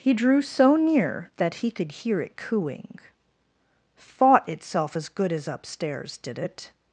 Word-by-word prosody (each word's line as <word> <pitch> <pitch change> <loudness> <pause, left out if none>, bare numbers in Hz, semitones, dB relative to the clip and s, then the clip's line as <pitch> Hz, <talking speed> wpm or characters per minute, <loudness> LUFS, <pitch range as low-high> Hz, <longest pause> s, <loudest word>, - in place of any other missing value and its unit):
He 265 0 +4
drew 260 +5 +4
so 275 +1 +5
near 285 - +1
that 170 -3 0
he 235 - -2
could 185 -9 -6
hear 205 +7 -3
it - - -10
cooing: 210 - -5 1.0
thought 260 -6 +5
itself 160 -1 -4
as 160 -2 -5
good 190 -4 -2
as 155 -3 -5
upstairs, - - -8
did - - -11
it! - - -9
215 Hz, 155 wpm, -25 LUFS, 165-260 Hz, 1.0 s, so